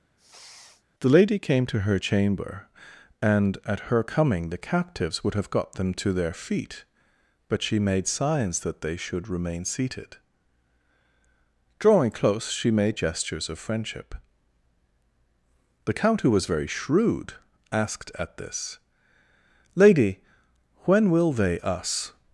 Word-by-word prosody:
The 130 - +3
lady 195 - +7
came 130 -9 +1
to 115 -5 -2
her 100 -1 +1
chamber, 100 0 -1 0.5
and 105 -3 +2
at 105 -3 -5
her 115 -2 +2
coming 110 - 0
the 90 - -7
captives 175 - -3
would 105 -2 -2
have 100 -3 -3
got - - -2
them 95 -1 -3
to 95 +2 -2
their 90 -3 -2
feet, - - -7 0.6
but - - -2
she 110 - 0
made 95 -2 0
signs 140 - 0
that - - -7
they 80 +2 -5
should 90 0 -7
remain 85 -1 -5
seated. 130 +7 -5 1.6
Drawing 205 - +6
close 105 +2 0
she 120 - 0
made 105 0 +2
gestures 80 -4 -3
of 80 0 -9
friendship. 110 +2 -7 1.7
The - - 0
Count, 215 0 +2
who 140 - +4
was 100 -4 +2
very - - -2
shrewd, - - 0 0.4
asked 110 0 -3
at - - -8
this, - - -7 1.0
"Lady, 135 - +7 0.6
when 195 +2 +5
will 165 0 +4
they 95 - 0
us?" - - -3
105 Hz, 130 wpm, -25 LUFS, 95-140 Hz, 1.7 s, lady